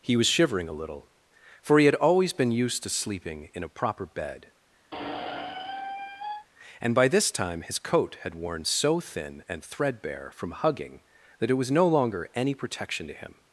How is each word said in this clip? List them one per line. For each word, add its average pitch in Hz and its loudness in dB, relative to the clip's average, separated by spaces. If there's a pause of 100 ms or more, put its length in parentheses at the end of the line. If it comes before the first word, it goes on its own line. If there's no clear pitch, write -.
He 120 2
was 117 6
shivering 110 4
a 80 -8
little, 78 -10 (520)
for 151 6
he 147 8
had 143 8
always 175 4
been 123 2
used 120 0
to 98 -6
sleeping 82 -6
in 90 -6
a 82 -6
proper 104 -4
bed, 73 -10 (2250)
and 120 -2
by 127 6
this 185 2
time 87 -4
his - -8
coat - 0
had 85 -8
worn 82 -6
so 160 0
thin 73 -10
and 90 -8
threadbare 80 -6
from 90 -8
hugging 73 -4 (360)
that 117 0
it 131 4
was 127 -2
no 170 6
longer 120 2
any 131 0
protection - -6
to - -10
him. - -16 (140)